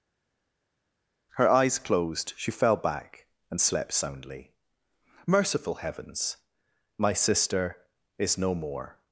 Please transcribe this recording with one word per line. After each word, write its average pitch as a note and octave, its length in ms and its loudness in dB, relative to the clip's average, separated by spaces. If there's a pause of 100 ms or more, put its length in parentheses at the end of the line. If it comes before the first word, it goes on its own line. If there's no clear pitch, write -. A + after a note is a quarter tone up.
(1400)
Her A#2+ 120 6
eyes B2+ 300 4
closed, E2+ 580 -2
she - 140 -4
fell A2+ 260 4
back - 520 -6 (240)
and F2 80 -4
slept - 320 0
soundly. C2+ 580 -6 (760)
"Merciful F#3 500 0
Heavens! - 640 -8 (600)
my G#2 140 4
sister F#2 760 0 (320)
is G2 200 0
no F#2 160 0
more!" D2 480 -8 (100)